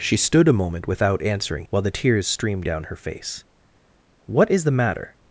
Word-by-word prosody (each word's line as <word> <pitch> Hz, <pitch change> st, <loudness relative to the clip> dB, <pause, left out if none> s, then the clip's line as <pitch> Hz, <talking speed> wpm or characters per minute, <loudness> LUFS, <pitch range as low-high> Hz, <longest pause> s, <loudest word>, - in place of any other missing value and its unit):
She 110 Hz, -, +1 dB
stood 160 Hz, +9 st, +5 dB
a 155 Hz, -, +8 dB
moment 90 Hz, -5 st, -3 dB
without 95 Hz, 0 st, 0 dB
answering 100 Hz, -1 st, -3 dB
while 100 Hz, -, +1 dB
the 100 Hz, -, -1 dB
tears 100 Hz, +1 st, +1 dB
streamed 100 Hz, -5 st, -2 dB
down 80 Hz, -2 st, -5 dB
her -, -, -9 dB
face. -, -, -10 dB, 0.8 s
"What 205 Hz, +6 st, +3 dB
is 190 Hz, -5 st, +2 dB
the 150 Hz, -, +3 dB
matter?" 125 Hz, -3 st, -1 dB
105 Hz, 190 wpm, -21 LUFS, 95-130 Hz, 0.8 s, a